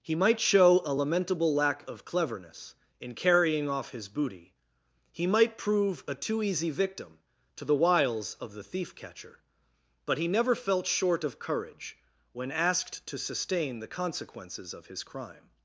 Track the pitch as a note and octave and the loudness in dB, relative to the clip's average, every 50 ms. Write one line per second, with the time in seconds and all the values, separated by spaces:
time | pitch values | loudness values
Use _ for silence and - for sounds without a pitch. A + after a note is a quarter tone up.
0 | _ - D#3+ D#3+ F#3 A3 A#3+ - - - G3 G3 F3+ F3 F3+ F3+ - C#3+ C#3 C#3 | _ -2 0 2 4 4 4 2 2 4 6 8 10 10 8 6 4 2 0 0
1 | C#3+ D3 E3 F3+ F3+ - F#3 D#3 E3 D#3+ D3 C#3+ D3 C#3+ C#3 - - - A#2+ G#2+ | 0 2 2 0 0 0 0 0 2 2 4 4 2 2 0 -2 -8 -10 -10 -10
2 | - - - F3+ E3+ B2+ A2+ F#2+ F2+ D#2+ - - - - - _ _ _ _ _ | -10 -4 -2 -2 0 0 -4 -8 -10 -14 -18 -18 -18 -18 -20 _ _ _ _ _
3 | C3+ B2 A#2 - - F3+ F3 F3 E3+ D#3+ D#3 D3+ D3 C#3+ C#3 C#3 B2+ - - A#2 | -12 -12 -10 0 2 4 6 6 6 4 2 0 0 -2 -2 -4 -4 -8 -10 -10
4 | G#2 G2 G#2 D3 D3 A#2+ G2 F2 E2+ - _ _ _ _ _ _ _ _ _ _ | -10 -6 -4 -2 -2 -2 -4 -10 -18 -20 _ _ _ _ _ _ _ _ _ _
5 | _ _ _ - F3 F3+ G3+ A3 A3+ A3+ A#3 - - G#3 G#3 G#3 G3+ G3+ F3+ D3 | _ _ _ -2 0 2 6 6 4 4 4 -6 -2 0 2 2 2 0 0 -4
6 | - - C#3 - - - A3 A3 G#3+ G3+ F#3 - E3 E3 C#3 D3+ G3 F#3 - - | -6 -8 -8 -6 -4 -4 -2 -2 0 -2 -2 -2 -2 -4 0 -2 -2 -2 -4 -12
7 | F#2+ E2 D#2+ _ _ _ _ _ _ _ _ - C#3+ B2+ D3 C3+ D#3+ F3 F3+ E3+ | -16 -16 -16 _ _ _ _ _ _ _ _ -8 0 2 4 4 6 4 6 4
8 | C#3+ B2+ A#2 A2 G#2 - - _ B2+ A2 G2+ G#2 G2 - - F#3+ F3 - - - | 4 2 0 -2 -4 -8 -10 _ -12 -10 -10 -12 -12 -6 -4 -4 -4 -6 -8 -14
9 | - F2+ E2+ - - F2+ - _ _ _ _ _ _ _ _ _ _ _ _ _ | -14 -14 -14 -16 -18 -18 -20 _ _ _ _ _ _ _ _ _ _ _ _ _
10 | _ - C3+ C3+ E3+ E3+ F#3 A3 A#3 B3 A#3+ - - G3 F#3+ F#3 F#3 - - - | _ -2 -2 0 0 0 0 2 2 2 0 0 2 0 0 0 0 -2 -2 0
11 | F#3+ F3+ F3 E3 D#3+ C#3 - _ - - D3+ A#2+ F#2 D#2+ - - - - - _ | 2 2 2 2 0 -4 -4 _ -6 -4 -4 -4 -4 -6 -12 -16 -16 -16 -16 _
12 | _ _ _ _ _ _ _ A#2+ B2+ C3+ D3 D#3+ E3+ F3+ F3+ - - - - - | _ _ _ _ _ _ _ -8 -8 -4 -2 0 0 2 0 0 -4 -6 -12 -14
13 | _ - - B2 - - B2 - - - F#3+ F3 D#3 C3+ B2 A2+ A2 - - F3+ | _ -10 -8 -8 -6 -6 -6 -8 -4 -2 -2 -2 -2 -2 -4 -8 -10 -10 -6 -4
14 | F3+ F3 D#3+ - A#2+ - - G#2+ F#2 F2+ - - F#2 F2 F#2+ F2 - - F#2+ F2+ | -4 -4 -4 -6 -10 -10 -12 -14 -12 -12 -12 -12 -12 -12 -12 -14 -14 -12 -12 -12
15 | - - - C3+ B2 F#2+ D2+ D2 D2+ _ _ _ | -12 -10 -10 -10 -10 -10 -14 -20 -20 _ _ _